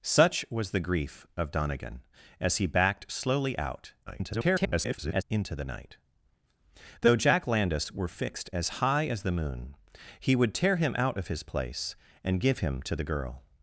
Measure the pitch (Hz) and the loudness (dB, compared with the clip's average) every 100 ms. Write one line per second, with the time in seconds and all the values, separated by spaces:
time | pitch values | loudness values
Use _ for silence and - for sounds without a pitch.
0 | - - 170 - - 113 104 98 82 87 | 2 6 6 4 -4 -4 0 0 2 0
1 | 69 - - - 78 78 76 69 58 60 | 0 -8 -12 -4 -2 0 0 -2 -8 -12
2 | - - - - 92 - 104 90 95 101 | -16 -20 -20 -4 -2 0 2 4 2 2
3 | - - 131 139 135 - 71 - - _ | -10 -6 0 0 0 -2 -4 -6 -14 _
4 | - - - 110 165 185 - 85 98 - | -16 -8 -4 0 2 2 2 0 0 -4
5 | - 98 - 107 95 71 67 57 - - | -2 -2 0 -2 -2 -4 -6 -8 -12 -20
6 | _ _ _ _ _ _ _ - - - | _ _ _ _ _ _ _ -20 -20 2
7 | 117 117 143 175 120 110 95 76 - - | 4 6 4 4 2 2 2 0 -2 -4
8 | 90 - 123 - - 87 85 - 131 143 | -6 -4 -6 -6 -6 -4 -4 0 0 2
9 | 156 107 95 87 76 62 64 - - - | 0 -2 -2 0 -2 -4 -10 -14 -20 -20
10 | - - - 127 120 - 185 185 151 - | -20 -4 2 4 4 2 0 2 0 2
11 | 127 98 87 78 - 76 62 60 - - | 0 -2 -4 -6 -4 -4 -4 -6 -10 -12
12 | - _ 92 92 127 135 78 65 - 76 | -20 _ -2 2 2 2 0 -2 -4 -4
13 | 73 76 64 65 _ _ | -2 -2 -4 -10 _ _